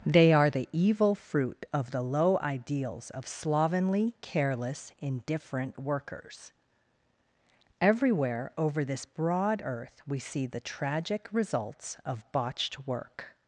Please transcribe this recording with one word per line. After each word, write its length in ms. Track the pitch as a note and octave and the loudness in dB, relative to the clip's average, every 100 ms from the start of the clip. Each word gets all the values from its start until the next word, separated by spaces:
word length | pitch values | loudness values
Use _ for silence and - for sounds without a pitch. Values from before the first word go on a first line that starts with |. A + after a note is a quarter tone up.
They 280 | D#3+ E3 E3 | 6 8 8
are 160 | D#3 D3 | 8 6
the 180 | C#3 - | 2 -2
evil 420 | E3 G3 G#3+ G#3 | 2 2 4 2
fruit 540 | G3+ - D3+ B2 - - | 2 -2 0 0 -4 -4
of 200 | C#3+ A#2+ | -4 -2
the 100 | C3 | -4
low 380 | B2+ C#3+ F3 F#3+ | -2 2 2 2
ideals 720 | D3 C3+ A#2+ C#3+ B2+ F#2 - | -2 -6 -4 -4 -4 -8 -10
of 160 | - - | -12 -12
slovenly, 840 | - D#3 D3+ D#3+ F#3 F#3+ G3 A3+ - | -8 0 2 2 2 2 2 0 -4
careless, 720 | - D#3+ C#3 B2 B2 D3 - _ | -4 0 0 0 -4 -8 -14 _
indifferent 760 | C#3+ B2+ - D#3 - C3 C3 - | -6 -6 -4 -6 -4 -6 -6 -6
workers. 760 | C3+ C#3+ - - - - - _ _ _ _ _ _ _ _ _ _ _ _ _ | -4 -4 -6 -14 -14 -20 -20 _ _ _ _ _ _ _ _ _ _ _ _ _
Everywhere 720 | F#3 A3+ C4+ F#3 C3 A#2+ C3 - | 2 4 2 4 2 0 -4 0
over 260 | D#3 D3 | 0 0
this 220 | C#3 C3+ | -2 -4
broad 560 | - - E3 F3+ G3+ G#3+ | -8 -2 0 2 0 -2
earth 400 | - A#2+ B2 - - | -4 -6 -10 -16 -6
we 120 | C#3 | -6
see 260 | - D3 C3 | -4 -4 -4
the 140 | A#2 | -4
tragic 680 | - - C#3+ D3+ E3 G#3 - | -8 -6 -2 -2 -2 -6 -2
results 640 | A3+ G#3 B2+ G#2+ - - - | -2 0 -2 -4 -10 -14 -10
of 180 | - A#2 - | -8 -8 -4
botched 560 | C#3 B2 - - - C3+ | -2 -2 -4 -6 -6 -6
work. 480 | B2 - - - _ | -6 -6 -16 -16 _